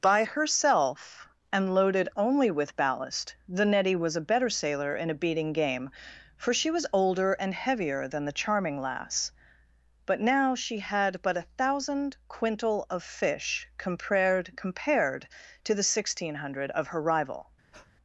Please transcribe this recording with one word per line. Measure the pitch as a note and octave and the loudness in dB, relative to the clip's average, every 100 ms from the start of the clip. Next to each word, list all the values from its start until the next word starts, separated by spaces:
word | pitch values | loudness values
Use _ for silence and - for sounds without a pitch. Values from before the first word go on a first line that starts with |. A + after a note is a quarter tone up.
By | F#3+ G#3 | 6 4
herself | A3 D4 D4+ - C#4+ G3+ C3+ C#3+ - - - _ _ | 2 -2 -2 2 4 4 4 -2 -14 -20 -20 _ _
and | G3 F#3+ | 0 2
loaded | F#3 F#3+ F#3+ F3+ | 4 4 4 0
only | - G#3+ C#4+ B3 | 0 2 4 4
with | D3 D3 | 2 -2
ballast, | - C#3 B2+ C3 - - - - | 0 0 0 -4 -6 -8 -14 -8
the | F3+ | 0
Nettie | G#3 G3+ F#3+ | 4 4 4
was | F#3 E3 | 2 0
a | D#3+ D#3 | -2 0
better | A#3 B3 | 2 2
sailor | - D3+ C#3+ C#3+ | 0 -2 0 -2
in | - E3 | -2 -2
a | D3+ | -2
beating | E3+ D#3+ D#3 | 0 0 0
game, | D3+ D3 B2+ C3 - - - - _ | 0 0 0 -6 -12 -20 -20 -20 _
for | - | 0
she | A#3 D#4+ | 0 2
was | E4+ C#4+ | 0 0
older | G3 F#3+ F#3 F#3+ | 2 2 2 0
and | - F#3+ | 0 -2
heavier | F3+ B3+ B3+ D#3+ C#3 C3+ | -2 -2 0 0 -2 -4
than | D3+ | -4
the | C#3+ | -4
Charming | - - G#3 F3 C#3+ | -4 0 0 0 -2
Lass. | C3 B2+ - - - - - _ _ _ _ _ - | -4 -6 -6 -6 -6 -10 -20 _ _ _ _ _ -2
But | F#3+ | 0
now | A3 C4+ C4+ | 2 4 2
she | B3+ - A3 | 0 -4 -6
had | G3 G3+ G3 F3+ | -2 0 0 0
but | G3 F3 | -2 -2
a | F3 | -6
thousand | - C4 C#4 C#4 C#4 C#4+ - _ | -2 0 0 -2 -2 -4 -6 _
quintal | - A3+ G#3+ A3+ G#3 - | -2 -2 0 0 0 -2
of | F3+ | -6
fish | - - F3+ - - - - - | -8 -2 0 0 -4 -6 -8 -8
compared | F#3+ F3 - G3 F#3+ F#3 F3 - | -6 -4 0 2 4 2 -2 -8
compared | F#3+ - - C#4 C#3+ C#3 - - - - | -8 -4 0 2 2 -2 -10 -20 -20 -12
to | - | -2
the | G#3 | 0
sixteen | G3+ A3+ G3+ - E3+ | 2 0 -2 -4 -6
hundred | D3 C#3+ C3+ C#3 | -6 -6 -4 -2
of | - D3+ | -2 -2
her | E3 | -2
rival. | D#3 D#3+ C3 D2 - _ _ - - _ | 2 2 0 -6 -12 _ _ -20 -20 _